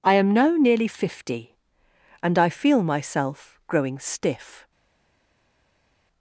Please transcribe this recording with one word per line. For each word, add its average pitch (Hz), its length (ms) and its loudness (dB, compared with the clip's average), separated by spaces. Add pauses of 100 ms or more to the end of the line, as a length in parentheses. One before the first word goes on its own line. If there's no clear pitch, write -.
I 196 120 4
am 196 180 2
now 277 220 2
nearly 240 320 2
fifty, - 680 -8 (680)
and 175 160 0
I 175 100 4
feel 285 320 2
myself 147 840 -6
growing 135 320 -2
stiff. - 680 -8 (1600)